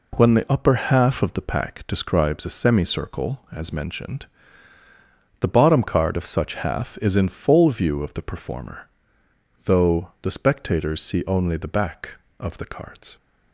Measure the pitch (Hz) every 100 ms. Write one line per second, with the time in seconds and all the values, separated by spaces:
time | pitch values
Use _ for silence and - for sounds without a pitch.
0 | _ - 120 113 - 135 - 123 - 131
1 | 123 127 92 - - 73 - - - -
2 | - 90 76 76 - - 120 113 82 -
3 | 65 - 71 135 _ 80 82 78 78 -
4 | - 139 - _ _ - - _ _ _
5 | _ _ _ _ 87 113 151 147 107 87
6 | 80 85 - - 76 - - 57 - -
7 | 104 98 95 - - 160 165 117 85 73
8 | 71 - - - - 64 55 50 - _
9 | _ _ _ _ _ _ - 92 87 85
10 | 87 _ 95 - 131 147 - 85 78 78
11 | - 90 - 95 90 82 - 104 90 -
12 | - - _ _ - - - - - -
13 | - - _ _ _